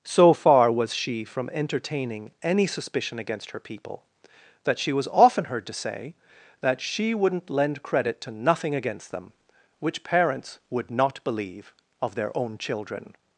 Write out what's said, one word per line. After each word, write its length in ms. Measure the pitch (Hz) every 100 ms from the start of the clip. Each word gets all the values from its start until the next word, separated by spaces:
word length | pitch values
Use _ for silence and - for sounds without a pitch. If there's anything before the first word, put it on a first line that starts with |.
So 300 | - - 175
far 400 | 151 160 135 117
was 220 | 117 113
she 320 | - - 117
from 240 | 107 - 123
entertaining 760 | 156 151 139 - 147 127 107 107 _
any 260 | 165 196 196
suspicion 520 | - - 135 - 117
against 320 | 107 107 -
her 80 | 113
people, 440 | - 110 - - _ _ - - - _
that 140 | - 123
she 140 | -
was 140 | 139 131
often 360 | 180 240 -
heard 220 | 156 123 98
to 60 |
say, 420 | - 113 107 123 - _ - - _
"that 200 | 135 127
she 320 | - - 220
wouldn't 360 | 226 190 180 -
lend 340 | 139 147 143
credit 380 | - 143 117 -
to 100 | -
nothing 440 | 110 131 165 160
against 360 | 143 117 101 -
them, 220 | 90 92 _ _ _ _ _
which 240 | 156 -
parents 560 | - 175 170 131 - - _
would 200 | 123 -
not 340 | 120 135 -
believe 500 | - 110 98 90 - _ _ _
of 140 | 120
their 200 | 104 107 151
own 200 | 120 110
children." 580 | - 110 104 104 - - _